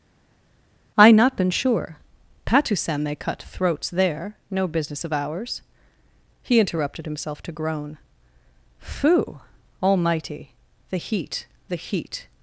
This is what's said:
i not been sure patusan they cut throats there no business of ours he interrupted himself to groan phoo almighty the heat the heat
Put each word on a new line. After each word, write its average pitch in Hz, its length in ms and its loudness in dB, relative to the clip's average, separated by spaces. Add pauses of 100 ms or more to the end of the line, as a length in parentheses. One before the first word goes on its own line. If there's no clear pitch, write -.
(960)
i 214 160 10
not 226 240 6
been 185 140 0
sure 185 480 -2 (480)
patusan 180 580 0
they 147 120 -4
cut - 260 -6
throats - 480 -4
there 175 460 -2 (140)
no 190 180 -2
business 151 360 -4
of 156 80 -4
ours 156 500 -6 (800)
he 240 180 4
interrupted 156 460 -2
himself 151 360 -8
to 160 100 -10
groan 151 460 -6 (840)
phoo - 600 0 (420)
almighty 170 680 0 (380)
the 185 80 -4
heat - 480 -6 (220)
the 180 80 -4
heat - 520 -8 (160)